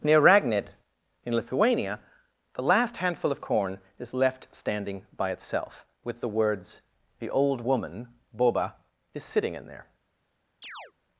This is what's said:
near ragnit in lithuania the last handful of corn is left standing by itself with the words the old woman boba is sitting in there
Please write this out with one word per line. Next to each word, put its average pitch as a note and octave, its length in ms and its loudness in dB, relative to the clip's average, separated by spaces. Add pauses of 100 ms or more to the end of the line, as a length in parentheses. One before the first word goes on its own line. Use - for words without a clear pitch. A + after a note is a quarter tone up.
near D3+ 160 6
ragnit D3 540 4 (520)
in A#2 100 -2
lithuania B2+ 640 0 (560)
the B2+ 80 -6
last G3+ 340 2
handful F3 340 -2
of C3 80 -4
corn G2 400 -2 (200)
is B2 160 -10
left B2+ 360 0
standing G2+ 520 -6 (120)
by F#2+ 140 -2
itself - 560 -6 (180)
with A#2+ 180 -6
the A#2+ 80 -4
words G#2+ 520 -2 (380)
the A#2 100 -8
old C#3 320 0
woman A#2 480 -2 (260)
boba G#2 420 2 (380)
is C#3+ 120 -8
sitting A2+ 300 -2
in B1 120 -12
there C2+ 220 -16 (1300)